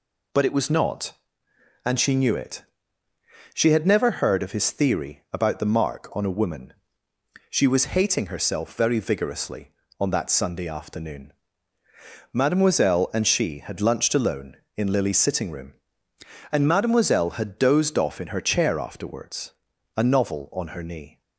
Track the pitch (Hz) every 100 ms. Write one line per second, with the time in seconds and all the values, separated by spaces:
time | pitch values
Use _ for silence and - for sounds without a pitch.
0 | _ _ _ 143 135 139 131 160 92 55
1 | - - _ _ _ _ _ _ 123 127
2 | - 135 131 78 - - _ _ _ _
3 | _ _ _ - - - 165 156 160 208
4 | 240 - 120 95 - 107 - - 143 92
5 | 71 71 _ - 110 - 104 113 80 -
6 | - - 101 92 98 73 65 _ _ _
7 | _ _ _ - _ - 139 127 - 185
8 | 202 - 98 87 - 82 80 - 117 120
9 | 101 104 76 71 - 67 - _ _ _
10 | 98 87 - - 95 87 85 78 - 85
11 | 80 71 69 _ _ _ _ _ _ -
12 | - - _ 120 143 180 190 - 101 87
13 | 92 110 110 - 101 73 - 92 107 117
14 | - 143 107 69 67 - _ - 101 98
15 | 98 98 - - 95 71 67 _ _ _
16 | _ _ - - - 147 143 175 233 233
17 | - 104 87 - 107 - 127 151 151 123
18 | 76 - 87 101 - - 156 80 62 -
19 | 82 71 - - - _ _ _ _ -
20 | 123 135 117 76 69 92 82 90 85 82
21 | 73 _ _